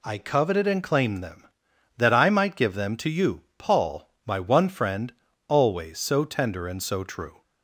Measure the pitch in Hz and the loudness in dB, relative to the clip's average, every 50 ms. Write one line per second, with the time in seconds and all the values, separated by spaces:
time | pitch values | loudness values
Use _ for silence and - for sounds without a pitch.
0 | - 110 107 101 - - - 143 151 165 190 202 202 202 196 190 185 - 160 139 | -8 -8 -10 -8 -8 -2 0 0 0 2 0 0 0 0 -2 -2 -2 0 0 0
1 | 131 113 101 92 90 82 82 - _ _ _ _ _ _ _ _ _ _ _ - | 2 0 -2 -6 -8 -10 -14 -20 _ _ _ _ _ _ _ _ _ _ _ 2
2 | 120 117 117 120 143 190 208 196 196 202 - - 123 104 90 104 101 101 110 113 | 4 4 6 6 4 4 4 2 0 0 0 0 0 0 0 -2 -4 -4 -6 -4
3 | - 160 156 170 190 139 87 - _ _ _ _ - - 208 151 92 80 76 78 | -6 -4 -2 0 0 -2 -2 -6 _ _ _ _ 0 2 2 2 2 0 -4 -10
4 | _ _ _ _ _ - 101 95 90 98 127 160 190 185 185 - 120 98 95 101 | _ _ _ _ _ -6 -4 -4 0 4 4 4 4 2 -2 -4 -4 -2 -2 -4
5 | 117 123 _ _ _ _ _ _ _ - 147 147 135 113 95 87 80 80 82 - | -6 -8 _ _ _ _ _ _ _ 2 4 4 4 4 2 -2 -8 -10 -10 -10
6 | - - 143 139 - - - - 135 117 95 90 87 87 92 92 - - 104 95 | -4 -2 -2 -2 -2 -2 -4 -4 -2 -2 -4 -6 -6 -6 -6 -8 -6 -4 -4 -6
7 | 95 - - - 82 76 - _ _ _ _ _ | -6 -8 -10 -12 -12 -12 -14 _ _ _ _ _